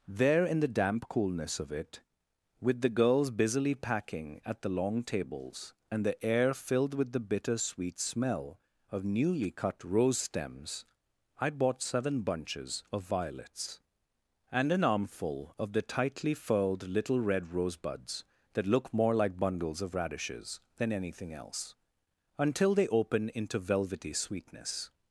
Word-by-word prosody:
There 140 - +5
in 160 -2 +2
the 150 - +4
damp 110 -1 +1
coolness 90 -9 -1
of - - -6
it, - - -7 0.6
with 125 +2 +1
the 130 - +5
girls 125 +4 +5
busily 135 +6 +3
packing 105 - -4
at - - -6
the - - -2
long 100 +6 0
tables 90 - -5 0.2
and 110 -1 0
the 105 - 0
air 120 +4 +5
filled 130 +2 +1
with 140 -3 0
the 130 - 0
bitter 110 +1 -1
sweet 90 -5 -2
smell 115 - -1 0.3
of 100 -1 -4
newly 125 - +2
cut - - -4
rose 115 +8 +4
stems, 70 -5 -4 0.5
I 145 - +2
bought 130 -3 +1
seven 130 +1 0
bunches 75 -8 -4
of 105 -1 -3
violets 90 -2 -4 0.7
and 130 +5 +3
an 180 +1 +4
armful 100 - 0
of 110 -2 -4
the 110 - +3
tightly 135 +6 0
furled 95 -10 +1
little 110 +7 +1
red 95 -6 0
rosebuds 90 -8 -3 0.3
that - - 0
look 130 +5 +3
more 115 0 +5
like 100 -5 +2
bundles 85 -4 -1
of 95 -1 -5
radishes 85 -4 -4 0.2
than 115 -1 0
anything 90 -3 -5
else, 75 - -7 0.6
until 195 +8 +4
they 200 -2 +6
open 110 -1 +2
into 115 0 -3
velvety 95 -4 -1
sweetness. - - -4
110 Hz, 150 wpm, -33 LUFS, 90-130 Hz, 0.7 s, they